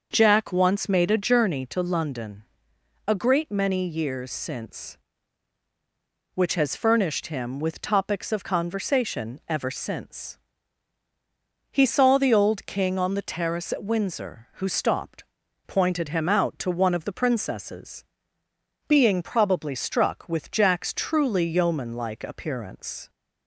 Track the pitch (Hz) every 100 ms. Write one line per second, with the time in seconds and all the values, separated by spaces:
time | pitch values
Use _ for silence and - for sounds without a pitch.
0 | _ - 220 208 - 180 185 196 - 190
1 | 175 214 - 247 214 139 127 180 180 175
2 | 156 120 110 101 - _ _ _ _ _
3 | - 202 240 277 311 202 196 185 185 160
4 | 151 131 127 - - 131 113 - - -
5 | _ _ _ _ _ _ _ _ _ _
6 | _ _ _ - 180 180 147 - 226 226
7 | 180 - - 147 123 139 156 - - 202
8 | - 202 - 208 - 180 170 190 - 262
9 | 233 139 113 135 - 156 131 - - 165
10 | - - - - _ _ _ _ _ _
11 | _ _ _ _ _ _ _ - 269 -
12 | 262 269 269 214 208 214 - 202 185 185
13 | 185 196 - - 170 170 - - 202 226
14 | 196 - 92 113 - - 190 - - 131
15 | 69 - _ _ _ _ - 196 185 180
16 | 151 160 156 202 135 _ 185 175 185 175
17 | 175 - 247 233 - 107 - 92 - -
18 | _ _ _ _ _ _ _ _ _ 294
19 | 240 180 - 233 202 180 151 131 - 254
20 | 135 - - 160 - - 196 180 - -
21 | - 311 277 196 170 165 175 160 117 117
22 | 113 110 98 - 160 127 98 120 - -
23 | - _ _ _